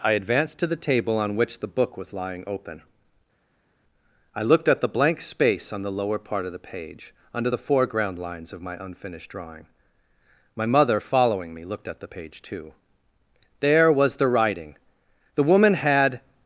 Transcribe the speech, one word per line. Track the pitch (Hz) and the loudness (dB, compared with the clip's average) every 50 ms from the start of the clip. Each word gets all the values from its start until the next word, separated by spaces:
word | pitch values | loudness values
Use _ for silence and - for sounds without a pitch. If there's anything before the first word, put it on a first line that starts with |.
| - | 2
I | 110 107 | 0 0
advanced | 104 98 98 120 135 156 156 - - | 0 0 0 0 0 0 -2 -4 -4
to | 175 | -2
the | 156 165 | -2 -2
table | 160 - 151 135 120 101 113 110 110 | -4 0 0 0 0 2 0 0 0
on | 107 104 104 | 0 -2 0
which | 107 117 - - - | 0 -2 -2 -2 -10
the | - | -10
book | 101 - 127 123 - - | -6 -2 -2 -2 -2 -2
was | 95 92 - - | -14 -12 -10 -8
lying | 95 92 92 92 90 - | -8 -8 -8 -8 -10 -8
open. | 98 101 98 _ 87 80 80 _ _ _ _ _ _ _ _ _ _ _ _ _ _ _ _ _ _ _ _ _ _ _ _ _ _ _ _ _ _ _ | -8 -8 -8 _ -12 -16 -16 _ _ _ _ _ _ _ _ _ _ _ _ _ _ _ _ _ _ _ _ _ _ _ _ _ _ _ _ _ _ _
I | 107 | -4
looked | 107 117 151 160 - 160 | 2 4 4 4 4 2
at | 131 - | 2 2
the | - - | 0 -2
blank | - 117 139 156 170 - | 0 2 2 2 0 -2
space | - - - - 147 120 101 90 - - | -8 -10 -2 2 2 2 2 0 -4 -10
on | 107 101 | -8 -6
the | 98 101 | -6 -4
lower | 98 98 101 104 107 104 | -4 -2 -2 -2 -2 -4
part | _ - 107 98 92 | _ -4 -6 -4 -4
of | 90 | -6
the | 87 90 | -10 -12
page, | - - - 92 82 78 78 78 - - _ _ _ _ - | -14 -12 -12 -12 -12 -12 -14 -18 -20 -20 _ _ _ _ -6
under | 117 117 | -4 -2
the | 123 123 | -2 -2
foreground | 117 - - 143 131 127 - - 110 107 98 90 87 | -4 0 2 2 2 2 2 0 -2 -2 -2 -4 -8
lines | 90 87 87 85 82 - - | -8 -10 -10 -10 -12 -14 -14
of | 87 | -12
my | 92 90 90 87 | -10 -10 -10 -10
unfinished | 95 92 87 - - 95 87 80 - - | -12 -14 -14 -12 -14 -14 -12 -14 -16 -14
drawing. | - 101 85 80 80 80 78 _ _ _ _ _ _ _ _ _ _ _ _ _ _ _ _ _ _ | -12 -12 -12 -12 -16 -18 -20 _ _ _ _ _ _ _ _ _ _ _ _ _ _ _ _ _ _
My | 110 110 | -4 -2
mother, | 113 127 143 147 120 110 104 | 4 4 4 6 6 2 0
following | - - 131 131 127 120 107 92 87 82 82 | 0 0 2 4 4 4 2 -2 -6 -10 -12
me, | 80 82 | -12 -8
looked | 90 104 - _ | -8 -8 -8 _
at | 92 80 _ | -12 -12 _
the | - | -14
page | - - 92 82 78 - - | -14 -12 -14 -14 -14 -16 -18
too. | - - 107 87 78 78 - _ _ _ _ _ _ _ _ _ _ _ _ _ _ _ _ _ | -14 -12 -12 -12 -12 -14 -20 _ _ _ _ _ _ _ _ _ _ _ _ _ _ _ _ _
There | - 143 151 160 165 165 | 2 4 4 6 6 6
was | 147 135 139 131 - | 6 4 4 2 2
the | - 139 | 0 0
writing! | 127 120 117 110 107 98 85 80 76 73 _ _ _ _ _ _ _ _ _ _ _ _ | 2 4 4 2 2 0 -4 -10 -14 -18 _ _ _ _ _ _ _ _ _ _ _ _
The | - 143 | 0 4
woman | 147 185 196 214 208 190 | 6 6 8 8 6 4
had | 139 147 147 143 139 139 135 127 120 _ _ _ _ _ | 2 2 2 4 4 4 2 0 -4 _ _ _ _ _